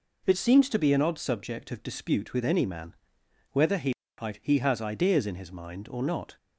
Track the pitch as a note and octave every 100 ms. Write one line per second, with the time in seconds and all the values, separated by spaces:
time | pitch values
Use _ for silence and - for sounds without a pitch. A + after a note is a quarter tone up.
0 | _ _ - F#3 - C4+ B3+ G#3+ D3 C#3
1 | D#3 D#3+ - A2+ - A#2 - A#2+ - -
2 | - B2 - B2 A#2 F#3 A2+ E2+ E2 -
3 | _ _ _ _ _ C3+ D3 F#3+ B2 B2
4 | _ - A2 G#2 - C#3+ C3+ A2+ A2 G#2+
5 | F3+ F3 G#2 F2+ F2 F2+ E2+ F2+ G#2 B2
6 | C#3 D3+ - - _